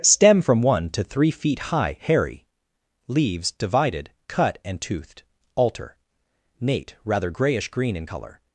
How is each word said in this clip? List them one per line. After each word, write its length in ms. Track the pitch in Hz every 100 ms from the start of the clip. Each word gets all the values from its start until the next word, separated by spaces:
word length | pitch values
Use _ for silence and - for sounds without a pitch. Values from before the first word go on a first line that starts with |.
Stem 380 | - - 202 202
from 220 | 165 117
one 280 | 123 101 82
to 140 | -
three 280 | 95 135 156
feet 280 | - 156 135
high, 380 | - 160 87 -
hairy. 460 | - 156 73 60 _ _ _ _ _ _ -
Leaves, 440 | 139 135 87 87
divided, 580 | _ 107 127 151 78 76 _ -
cut, 300 | - 131 -
and 160 | - 92
toothed, 440 | - 87 - - _ _ _ -
alter 420 | 120 - - _ _ _ _ _ _ _
nate, 340 | 120 117 67 - 107
rather 260 | 101 90
grayish 380 | 85 139 120 -
green 280 | - 127 90
in 100 |
colour. 360 | 80 76 53 - _